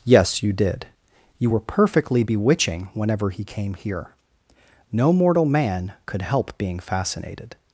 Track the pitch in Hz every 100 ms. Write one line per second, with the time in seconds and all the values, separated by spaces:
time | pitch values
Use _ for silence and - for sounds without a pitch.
0 | 120 120 92 - 104 98 98 - - _
1 | _ _ _ _ 120 110 - - 208 160
2 | - 123 110 107 107 170 - 85 92 110
3 | 107 107 101 90 98 - 101 95 107 90
4 | - _ _ _ _ _ _ _ _ 107
5 | 139 180 180 170 156 147 123 92 92 -
6 | - 101 90 131 - - 98 87 - 92
7 | 92 92 - 95 117 - _